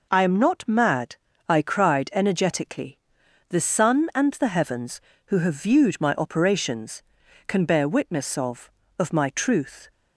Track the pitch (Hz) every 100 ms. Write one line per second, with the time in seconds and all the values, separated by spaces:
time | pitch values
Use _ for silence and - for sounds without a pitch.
0 | _ 190 185 190 269 - - 220 226 131
1 | 120 - _ _ - 160 - - 190 139
2 | 135 190 202 175 185 - - - 131 -
3 | _ _ _ _ _ 170 - - 220 269
4 | 330 262 285 - 247 180 156 123 123 -
5 | _ _ _ 196 175 143 202 285 254 -
6 | 147 - 151 160 180 202 - 113 110 -
7 | _ _ _ - - 196 170 160 143 233
8 | - 151 - - 127 120 - _ _ -
9 | 175 160 139 - - 208 135 - - _
10 | _